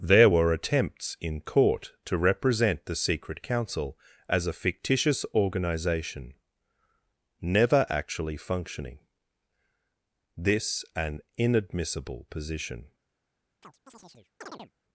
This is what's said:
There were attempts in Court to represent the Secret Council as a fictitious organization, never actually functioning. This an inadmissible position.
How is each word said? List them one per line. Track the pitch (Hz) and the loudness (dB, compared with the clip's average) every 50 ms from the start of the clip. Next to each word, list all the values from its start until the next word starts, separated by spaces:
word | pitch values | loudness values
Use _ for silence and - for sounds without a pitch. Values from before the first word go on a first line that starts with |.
| - | 4
There | 85 95 107 120 104 | 6 8 8 10 8
were | 87 82 82 82 | 8 6 4 4
attempts | 82 80 - - 147 139 104 78 _ _ - - - _ | 2 0 -2 -2 0 0 0 -2 _ _ -12 -12 -12 _
in | - 85 78 76 | -6 -6 -6 -6
Court | - - - 139 127 101 64 - - - _ _ _ | -8 0 4 4 4 4 2 0 -6 -18 _ _ _
to | - 95 | -4 -2
represent | 82 87 92 98 _ - 131 120 107 117 107 85 73 _ | 2 2 2 2 _ 0 0 2 2 2 2 0 -2 _
the | - 82 | -8 -6
Secret | - - - 85 - - - 80 - | -4 -2 -2 -2 -2 -4 -10 -12 -12
Council | - - 123 120 117 - - 82 73 67 - _ _ - _ _ _ - | -6 -4 -2 -2 -2 -4 -4 -6 -6 -6 -8 _ _ -20 _ _ _ -2
as | 92 92 85 | -2 0 0
a | 87 | -2
fictitious | - - - 95 - _ - - 135 127 - 151 135 - - - - | -6 -2 -4 -4 -4 _ -2 -2 0 0 2 0 0 -2 -6 -2 0
organization, | 110 101 95 - 95 90 85 85 82 82 90 82 82 78 - - - 65 62 - _ _ _ _ _ _ _ _ _ _ _ _ _ _ _ _ _ _ _ _ _ | 0 0 2 0 -2 -2 0 -2 0 0 -2 -2 -2 -4 -8 -12 -12 -14 -14 -18 _ _ _ _ _ _ _ _ _ _ _ _ _ _ _ _ _ _ _ _ _
never | 87 85 92 104 117 123 147 139 - - | -4 2 4 4 4 6 4 2 4 2
actually | - 73 76 - - - 80 78 78 | -2 -4 -4 -6 -6 -6 -4 -6 -6
functioning. | 78 - - 92 90 87 - - - 71 62 64 - _ _ _ _ _ _ _ _ _ _ _ _ _ _ _ _ _ _ _ _ _ _ _ _ _ _ _ | -8 -4 -4 -4 -4 -4 -8 -10 -10 -10 -12 -12 -16 _ _ _ _ _ _ _ _ _ _ _ _ _ _ _ _ _ _ _ _ _ _ _ _ _ _ _
This | - 87 98 104 110 - - - - - _ _ | -2 2 2 2 2 0 -4 -8 -8 -10 _ _
an | 85 80 78 76 76 - _ _ | -4 -4 -4 -4 -8 -12 _ _
inadmissible | - 117 120 120 113 101 - - 87 82 - - 80 69 73 65 58 - _ | 0 2 2 2 2 0 0 -4 -4 -4 -4 -6 -8 -8 -8 -12 -12 -14 _
position. | - 80 76 78 80 78 - - 62 57 62 - _ _ _ _ _ _ _ _ _ _ _ _ _ _ _ 175 _ _ _ 262 254 233 185 170 - 123 98 _ _ _ - 415 330 214 226 214 _ _ _ _ | -10 -10 -6 -6 -6 -6 -6 -10 -12 -14 -14 -20 _ _ _ _ _ _ _ _ _ _ _ _ _ _ _ -20 _ _ _ -20 -20 -20 -20 -20 -20 -20 _ _ _ _ -18 -18 -16 -16 -18 -20 _ _ _ _